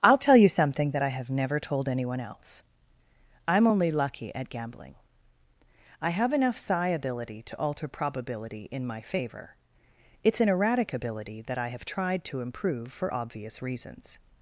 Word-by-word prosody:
"I'll 270 - +11
tell 275 -1 +9
you 205 -4 +10
something 150 -3 +3
that 140 0 0
I 140 - +2
have 130 -1 -7
never 135 +2 0
told 140 -2 -3
anyone 125 -1 -2
else. 120 -4 -4 0.8
I'm 200 +7 +6
only 195 -7 +4
lucky 140 -3 -3
at 130 -1 -7
gambling. 115 - -11 1.1
I 165 - 0
have 230 +8 +1
enough 260 -6 +2
psi 180 -2 +4
ability 125 -9 -4
to 115 - -9
alter 150 0 -3
probability 120 -7 -6
in 130 0 -5
my 110 -2 -7
favor. 120 - -6 0.7
It's 220 +2 +5
an 230 - +5
erratic 210 - +2
ability 110 -3 -7
that 125 - -4
I 120 -1 -2
have 125 0 -10
tried 185 -2 -2
to 135 - -4
improve 125 - -5
for 185 +5 -4
obvious 115 -2 -6
reasons. 130 -1 -5
135 Hz, 165 wpm, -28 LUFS, 120-185 Hz, 1.1 s, I'll